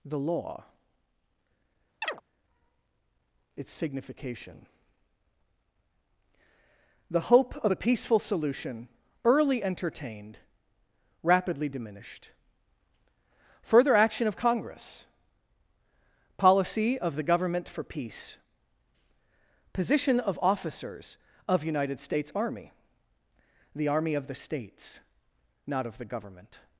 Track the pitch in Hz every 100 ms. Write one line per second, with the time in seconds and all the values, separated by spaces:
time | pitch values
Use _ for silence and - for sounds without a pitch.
0 | 143 143 143 165 - - - _ _ _
1 | _ _ _ _ _ _ _ _ _ _
2 | - - _ _ _ _ _ _ _ _
3 | _ _ _ _ _ - 135 - 156 135
4 | - - 135 120 - - - _ _ _
5 | _ _ _ _ _ _ _ _ _ _
6 | _ _ _ _ _ _ _ _ _ _
7 | _ 165 - 247 247 - 208 185 226 247
8 | - 220 - 185 151 135 - 117 120 _
9 | _ _ 233 285 294 254 190 180 170 -
10 | 135 107 104 113 _ _ _ _ _ _
11 | _ _ 165 180 180 143 147 131 110 98
12 | - - - _ _ _ _ _ _ _
13 | _ _ _ _ _ _ - 226 262 214
14 | 220 - 220 - 240 240 113 - - -
15 | - _ _ _ _ _ _ _ _ _
16 | _ _ _ - 190 196 180 - 220 262
17 | 175 147 151 170 180 175 175 - - 160
18 | 117 - - - _ _ _ _ _ _
19 | _ _ _ _ _ _ _ - 170 285
20 | - 247 233 165 180 202 160 - 117 92
21 | - - _ _ - 185 156 151 139 135
22 | - 151 147 - 226 107 82 _ _ _
23 | _ _ _ _ _ _ _ 147 147 151
24 | 160 147 131 123 - 143 104 - - -
25 | _ _ _ _ _ _ - 135 117 -
26 | 113 117 101 92 98 - _